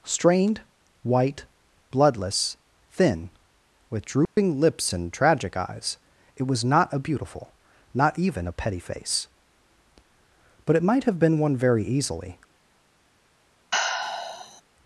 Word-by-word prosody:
Strained, 185 Hz, +6 st, +3 dB, 0.4 s
white, 125 Hz, +3 st, +1 dB, 0.5 s
bloodless, 125 Hz, -9 st, +2 dB, 0.3 s
thin, 85 Hz, +3 st, +1 dB, 0.6 s
with 110 Hz, -3 st, -7 dB
drooping 170 Hz, +2 st, +1 dB
lips 160 Hz, -9 st, +2 dB
and 85 Hz, -1 st, -6 dB
tragic -, -, +2 dB
eyes, -, -, -5 dB, 0.4 s
it -, -, -4 dB
was 130 Hz, -3 st, -1 dB
not 150 Hz, +5 st, +4 dB
a 140 Hz, -, -1 dB
beautiful, 135 Hz, -2 st, -7 dB, 0.4 s
not 150 Hz, +5 st, +2 dB
even 170 Hz, -, -2 dB
a -, -, -5 dB
petty 95 Hz, +1 st, -5 dB
face. 85 Hz, -, -3 dB, 1.4 s
But 155 Hz, -, +4 dB
it 165 Hz, -, +3 dB
might 235 Hz, +8 st, +3 dB
have 190 Hz, -9 st, 0 dB
been 160 Hz, -1 st, +4 dB
one 150 Hz, -3 st, +2 dB
very 120 Hz, -4 st, +3 dB
easily. 95 Hz, -8 st, -4 dB
135 Hz, 115 wpm, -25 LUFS, 110-165 Hz, 1.4 s, not